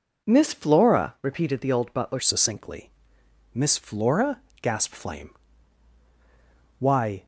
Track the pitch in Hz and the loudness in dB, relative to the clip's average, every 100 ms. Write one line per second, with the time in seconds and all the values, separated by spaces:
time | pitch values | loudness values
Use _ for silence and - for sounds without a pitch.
0 | _ _ - 254 311 - 156 151 233 143 | _ _ 2 4 4 -2 4 6 6 4
1 | 78 - 139 135 165 131 131 123 117 - | 0 -6 -8 -4 -4 -2 -2 -2 -2 -6
2 | 117 135 - 113 - 101 - 78 - _ | -6 -4 -2 0 -2 -4 -12 -16 -16 _
3 | _ _ _ _ _ 117 143 - - 104 | _ _ _ _ _ -4 -2 -2 -6 -2
4 | 113 160 285 269 _ _ 123 107 - - | 0 0 -2 -4 _ _ -4 -4 -6 -8
5 | 92 73 - _ _ _ _ _ _ _ | -12 -12 -16 _ _ _ _ _ _ _
6 | _ _ _ _ _ _ _ _ 131 135 | _ _ _ _ _ _ _ _ 0 2
7 | 110 98 | 0 -4